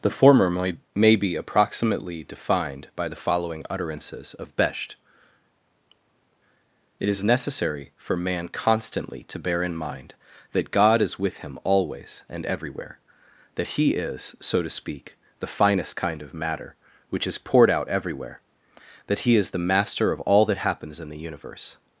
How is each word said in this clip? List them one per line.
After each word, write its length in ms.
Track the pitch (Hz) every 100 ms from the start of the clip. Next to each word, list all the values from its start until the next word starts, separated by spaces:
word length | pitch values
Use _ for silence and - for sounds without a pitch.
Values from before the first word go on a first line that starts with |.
The 80 | 104
former 400 | - 139 135 92
may 240 | 87 92 87 _
may 200 | 101 110
be 200 | 110 98
approximately 880 | 80 - - 107 - 113 98 90 82
defined 680 | 76 - - 92 78 69 73
by 120 | - 85
the 80 |
following 480 | 78 - 87 87 80 -
utterances 640 | 92 85 76 - - 67 -
of 160 | 82
Besht: 400 | - 87 - - - _ _ _ _ _ _ _ _ _ _ _ _ _ _ _ _ _ _ _ _
It 80 | 104
is 160 | 95
necessary 680 | 104 127 - - 82 73 67 _
for 200 | - 87
man 300 | 90 90 87
constantly 760 | - - 110 - 92 - 64
to 120 | - -
bear 240 | 92 87
in 140 | 90
mind 400 | 82 76 67 65 - _ - _
that 180 | 92 85
God 320 | 101 107 113
is 160 | 98 -
with 200 | 98 -
him 200 | 73 67
always 600 | - 98 82 64 - - -
and 200 | 85 -
everywhere; 520 | 95 76 - - - _ _ _ _ _
that 240 | - 87 -
He 140 | 151
is, 440 | - 82 65 - -
so 220 | - 95
to 80 | 82
speak, 480 | - - 71 - _ _ _
the 140 | -
finest 420 | - 101 98 82
kind 280 | - 87 80
of 100 | 71
matter, 440 | 80 80 78 60 _ _ _ _
which 160 | 92 95
is 100 | -
poured 320 | - 127 110
out 180 | 80 -
everywhere; 540 | 95 87 69 62 - _ _ _ - - -
that 140 | - 104
He 160 | 123
is 160 | 113 95
the 160 | 90 87
master 440 | 95 104 - 107
of 100 | 76
all 260 | - 101 107
that 100 | 98
happens 420 | 101 92 76 78
in 100 | 76
the 100 | 76
Universe... 580 | 80 73 62 53 - - _ _